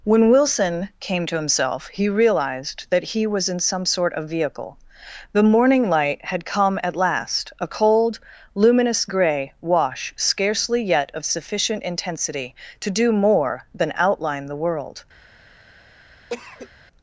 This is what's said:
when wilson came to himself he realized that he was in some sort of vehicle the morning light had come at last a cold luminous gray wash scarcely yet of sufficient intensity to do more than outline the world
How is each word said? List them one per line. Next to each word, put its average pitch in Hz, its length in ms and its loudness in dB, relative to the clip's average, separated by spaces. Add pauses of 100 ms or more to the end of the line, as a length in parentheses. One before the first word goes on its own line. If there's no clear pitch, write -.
when 226 280 6
wilson 202 580 2 (100)
came 175 280 -4
to 165 80 -4
himself 147 540 -2
he 202 200 -2
realized 160 800 0
that 180 140 2
he 220 240 -2
was 202 220 -2
in 180 100 -4
some 185 260 -4
sort 175 300 -2
of 156 140 -8
vehicle 156 500 -4 (520)
the 208 120 4
morning 233 480 4
light 147 340 0
had 180 180 -6
come 196 380 0
at 175 140 -4
last 165 640 -2
a - 80 -4
cold 220 520 2 (360)
luminous 240 500 2
gray 160 560 0
wash 160 560 0
scarcely 214 640 -2
yet 165 320 0
of 156 100 -10
sufficient - 600 -4
intensity 156 720 -8 (240)
to - 100 -6
do 226 220 2
more 196 520 2 (120)
than 156 200 -2
outline 151 520 -2
the 147 140 -10
world 160 420 -6 (2000)